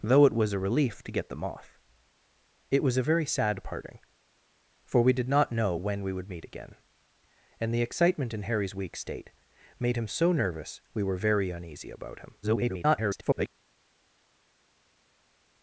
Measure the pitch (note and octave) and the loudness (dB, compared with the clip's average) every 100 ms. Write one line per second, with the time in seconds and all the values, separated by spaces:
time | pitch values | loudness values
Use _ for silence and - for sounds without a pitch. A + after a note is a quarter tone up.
0 | G#2+ C3+ C#3+ A2 G#2+ G2 F#2+ B2+ C3 - | 6 8 8 6 0 0 0 2 0 -2
1 | - G#2+ - C#2 F2+ - - _ _ _ | -6 -6 -6 -6 -6 -8 -16 _ _ _
2 | _ _ _ _ _ _ _ C3+ C#3 B2 | _ _ _ _ _ _ _ 0 2 0
3 | B2+ E3 D3+ - A2 G2 - E2+ - - | 2 0 0 0 0 -2 -4 -8 -10 -16
4 | _ _ _ _ _ _ _ _ _ B2+ | _ _ _ _ _ _ _ _ _ 4
5 | B2 B2+ B2 C#3+ D3 A#2 G#2 F2 G2 G2+ | 4 2 2 2 2 0 0 0 -2 -2
6 | G2 F#2 F#2+ F2 - - G#1+ - _ _ | -2 -4 -6 -10 -10 -12 -14 -18 _ _
7 | _ _ _ _ _ _ A2+ A#2+ A#2+ - | _ _ _ _ _ _ -2 0 -2 2
8 | F3 E3+ B2 A2 G2 A2+ G2 F#2+ F#2+ - | 2 2 -4 -4 -2 -2 -2 -4 -8 -8
9 | - C#2+ - _ _ _ - _ B2 A#2+ | -8 -8 -10 _ _ _ -20 _ -2 -2
10 | A2 - F3 E3 G2+ D#2+ - - _ G#2+ | -4 0 2 2 0 -2 -10 -14 _ -2
11 | G2 F#2 G#2+ G#2 F#2+ F2 E2+ D2 A#1 A1 | -2 0 2 2 2 -4 -10 -12 -12 -10
12 | A#1 - - - G#2+ A2 A#2+ F#2 D3 D#3 | -12 -12 -16 -6 0 2 0 0 0 2
13 | G#2+ - - - - _ _ _ _ _ | 0 0 -2 0 -2 _ _ _ _ _
14 | _ _ _ _ _ _ _ _ _ _ | _ _ _ _ _ _ _ _ _ _
15 | _ _ _ _ _ _ | _ _ _ _ _ _